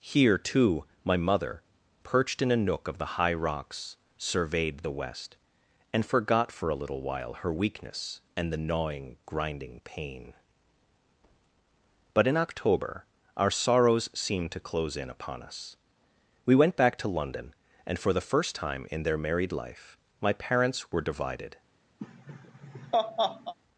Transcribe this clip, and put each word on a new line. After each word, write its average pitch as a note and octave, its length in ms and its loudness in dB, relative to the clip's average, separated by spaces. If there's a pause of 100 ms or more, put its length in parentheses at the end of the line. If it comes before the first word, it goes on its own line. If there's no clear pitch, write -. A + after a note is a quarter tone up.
Here, A#2+ 360 6
too, G2+ 460 4 (180)
my F#2 120 4
Mother, F2 460 0 (440)
perched - 360 0
in B2 120 4
a A#2+ 40 4
nook F#2+ 300 0
of D#2+ 120 -6
the E2 140 -6
high F2 200 2
rocks, D#2+ 640 -4 (200)
surveyed D#2+ 600 0
the D#2 140 -6
west, C2+ 420 -8 (580)
and A2+ 120 2
forgot A#2 480 2
for E2+ 160 -4
a D2+ 60 0
little C#2 280 -6
while C2 320 -6
her F2 180 -2
weakness - 680 -4 (160)
and F2 160 -2
the D#2+ 40 -2
gnawing, D#2 680 -4
grinding C#2+ 580 -6
pain. C2 520 -12 (1800)
But A2 160 6
in D3 80 2
October, - 720 0 (280)
our G2 160 4
sorrows A#2+ 640 4
seemed F2+ 380 -4
to F2 80 -8
close D#2+ 340 -2
in C2+ 140 -8
upon B1+ 340 -10
us. - 320 -14 (720)
We B2+ 100 6
went D3+ 220 6
back B2 220 4
to G#2+ 100 -2
London, C2+ 440 -4 (320)
and F2+ 140 -4
for G2 140 2
the F2 80 2
first - 340 -2
time C2+ 380 -6
in D#2+ 100 -4
their D#2 140 0
married E2+ 340 -2
life, B1 480 -10 (220)
my G2+ 100 2
parents B2 640 0
were E2+ 80 2
divided. C2 560 -6 (2250)